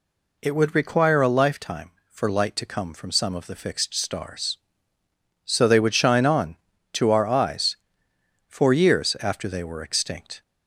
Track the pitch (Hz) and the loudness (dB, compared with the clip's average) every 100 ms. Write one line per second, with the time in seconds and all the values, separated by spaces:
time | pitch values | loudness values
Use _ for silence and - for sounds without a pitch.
0 | _ _ _ _ 147 147 151 160 147 165 | _ _ _ _ -4 0 2 0 0 2
1 | 160 156 127 123 139 143 - 80 82 _ | 4 4 4 4 2 0 -10 -10 -12 _
2 | _ - 107 98 104 - 95 - 87 80 | _ -4 -2 0 -2 -4 -8 -8 -8 -10
3 | 95 - 98 90 - 92 98 - - - | -4 -2 -2 -6 -10 -10 -8 -6 -6 -6
4 | - 90 80 - - - _ _ _ _ | -6 -8 -10 -8 -8 -8 _ _ _ _
5 | _ _ _ _ - - 117 113 110 - | _ _ _ _ -6 2 4 4 4 2
6 | 131 123 135 156 80 82 _ _ _ - | 2 4 2 0 -2 -10 _ _ _ -2
7 | 117 107 104 131 95 71 - - _ _ | 2 2 2 0 -2 -2 -6 -6 _ _
8 | _ _ _ _ _ - 135 135 185 95 | _ _ _ _ _ 0 2 4 4 2
9 | 69 - 104 - 101 92 82 82 82 - | 0 -4 -4 -4 -6 -8 -8 -10 -6 -4
10 | - 82 - - _ _ | -4 -10 -14 -20 _ _